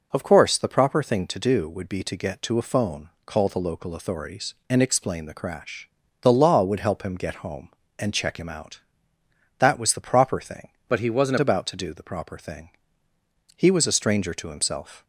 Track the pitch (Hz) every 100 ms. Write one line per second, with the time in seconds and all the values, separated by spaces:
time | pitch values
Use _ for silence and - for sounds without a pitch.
0 | _ 139 - 196 110 - 104 - 135 160
1 | 135 107 90 101 120 123 78 90 90 98
2 | - 95 98 - - 117 - 135 92 73
3 | 76 _ - 110 98 92 90 82 90 82
4 | - 82 76 98 - - _ 127 131 -
5 | 104 85 78 - 92 80 - - - _
6 | _ _ 127 123 156 147 95 101 113 95
7 | 101 90 82 - 90 71 - _ _ -
8 | 107 - 78 - 82 78 80 - _ _
9 | _ _ _ _ _ _ 131 123 110 -
10 | - 127 135 - - - - _ _ 120
11 | 117 117 135 127 113 95 - 90 87 76
12 | - 90 78 87 - 76 85 _ _ _
13 | _ _ _ _ _ _ 175 185 110 -
14 | 113 104 90 80 85 73 - 71 - -